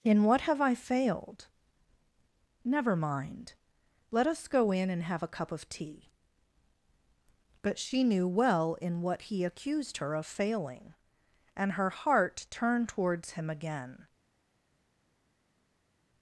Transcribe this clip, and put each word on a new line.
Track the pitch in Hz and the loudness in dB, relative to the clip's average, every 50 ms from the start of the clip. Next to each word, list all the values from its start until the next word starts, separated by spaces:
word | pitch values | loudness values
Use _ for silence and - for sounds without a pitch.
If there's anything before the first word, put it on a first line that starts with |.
| _ | _
"In | 226 214 208 208 | 6 6 8 8
what | 214 240 269 | 6 6 4
have | - 320 302 277 | 4 2 2 4
I | 285 262 247 | 4 2 2
failed?" | - - - 254 254 269 240 165 - - - 214 - - _ _ _ _ _ _ _ _ _ _ _ _ _ _ _ _ _ _ _ _ _ _ _ _ | 0 -2 -2 0 2 2 2 0 0 -4 -12 -18 -20 -20 _ _ _ _ _ _ _ _ _ _ _ _ _ _ _ _ _ _ _ _ _ _ _ _
"Never | 240 269 294 254 233 190 | 0 0 2 2 2 2
mind. | 165 156 151 143 139 135 - - - - - - _ _ _ _ _ _ _ _ _ _ _ | 2 2 0 0 -2 -4 -6 -10 -14 -16 -18 -20 _ _ _ _ _ _ _ _ _ _ _
Let | 220 226 247 | 0 2 2
us | 311 330 - - | 2 0 -2 -6
go | - - 262 233 208 | 0 2 2 4 4
in | 190 185 190 190 | 2 2 0 0
and | 185 175 165 | -2 -2 -2
have | 170 180 160 | -2 -2 -4
a | 175 160 - | -4 -6 -4
cup | - 170 - | -6 -6 -4
of | 160 151 - _ | -6 -10 -10 _
tea." | - - 156 151 151 - - - _ _ _ _ _ _ _ _ _ _ _ _ _ _ _ _ _ _ _ _ _ _ _ - _ _ _ _ _ _ | -10 -10 -10 -12 -12 -18 -20 -20 _ _ _ _ _ _ _ _ _ _ _ _ _ _ _ _ _ _ _ _ _ _ _ -20 _ _ _ _ _ _
But | - 202 - | -2 -2 -2
she | - - - - 262 262 | -2 -4 -2 0 2 4
knew | 240 208 185 180 | 4 4 2 2
well | 180 180 208 247 254 190 165 160 165 160 | 2 2 2 4 4 4 4 2 0 -2
in | - - 175 170 170 175 | -4 -4 -4 -4 -2 -2
what | 180 180 - - | -2 -4 -4 -6
he | - 214 190 180 | -6 -4 -2 -2
accused | 180 - - - 269 294 311 262 - - | -4 -4 -6 -6 -4 -4 -4 -4 -6 -6
her | - 147 143 156 | -6 -4 -2 -2
of | 156 156 | -4 -4
failing, | - - - 202 208 226 214 160 131 127 - - - - _ _ _ _ _ _ _ _ _ _ _ _ | -6 -4 -2 -2 -2 -2 -4 -4 -6 -10 -14 -18 -20 -20 _ _ _ _ _ _ _ _ _ _ _ _
and | - 196 196 185 | -4 -2 -2 0
her | 196 190 190 | 0 -2 -2
heart | - - - 311 277 220 180 - - - - _ | -2 -2 2 4 4 4 4 2 -2 -12 -14 _
turned | - - 233 233 240 240 240 214 | -6 -2 0 0 2 0 -2 -2
towards | - - 185 180 175 170 - - | -2 -2 0 0 0 -2 -6 -10
him | - 180 160 | -10 -8 -6
again. | 156 156 151 160 160 151 143 123 127 131 - - _ _ _ _ _ _ _ _ _ _ _ _ _ _ _ _ _ _ _ _ _ _ _ _ _ _ _ _ _ _ _ _ _ _ _ _ _ _ _ _ _ _ _ | -6 -6 -6 -8 -8 -8 -8 -8 -12 -16 -20 -20 _ _ _ _ _ _ _ _ _ _ _ _ _ _ _ _ _ _ _ _ _ _ _ _ _ _ _ _ _ _ _ _ _ _ _ _ _ _ _ _ _ _ _